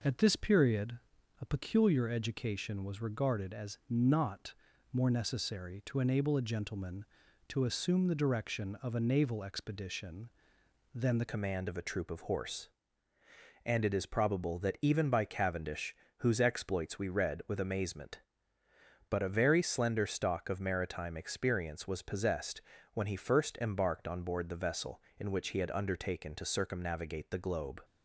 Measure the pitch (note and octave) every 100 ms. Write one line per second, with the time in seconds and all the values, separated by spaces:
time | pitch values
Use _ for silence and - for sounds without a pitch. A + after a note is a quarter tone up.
0 | C#3 C3 G#3+ - - G3+ C3 G#2 G#2+ B2
1 | _ _ _ _ - C#3+ - A3 A3 C#3
2 | A#2 A#2+ A2+ - A#2 G2+ - G2+ F#2+ G2
3 | A2+ G#2+ C#3 A2+ F#2+ A2 G#2+ - _ A#2
4 | B2+ D3+ B2 F#2+ - - _ _ _ B2+
5 | B2+ A#2+ G#2+ A#2 - G2+ F2+ G2 - C#3
6 | B2+ C3 C#3+ C#3+ A#2 A2 G#2 G2+ F#2 F#2
7 | G2+ _ - _ _ C#3 B2+ - - F#3
8 | F3+ D3+ C#3+ A#2 - - G2 G#2 B2+ A#2
9 | A#2 C#3 C#3+ A2 G2 - - G2+ F#2+ -
10 | F#2 E2+ A#2 _ _ _ _ _ _ A#2+
11 | B2+ A#2+ A#2 G#2+ G2+ F#2+ F#2 F2 - F#2+
12 | E2 E2 - F2+ - - - _ _ _
13 | _ _ _ - - - - A#2 G#2+ G2
14 | - - G#2+ G2 F2 E2+ F#2+ - D3 D3
15 | D3+ A#2+ G#2 - F#2+ E2+ D#2 D2+ - -
16 | _ _ A#2+ A2+ B2 - - F#2 D#2+ -
17 | G2 F#2+ F2 D2+ - G2+ F#2+ F#2+ F#2 D2+
18 | C2 - _ _ _ _ _ _ - _
19 | _ G2+ G2 G2+ C3 E3 F3 - A#2 A2+
20 | G2+ - G2 E2+ - F#2 G2 F#2 F2+ -
21 | F2 E2 - - B2+ A2 E2 D2+ - F#2
22 | - G2 G#2+ E2+ - - - - - -
23 | G#2 F#2+ - C3+ - - A2+ F#2+ F#2 D#2+
24 | - F2+ F2 F2 E2+ E2+ F2 - - -
25 | _ - G2+ F#2+ - F#2+ F2 F#2 G2 F2+
26 | - F2 D#2 D#2 D#2+ - F#2+ F2 F2 E2
27 | D#2+ D#2 - F#2+ F2+ E2+ C#2 C2 - _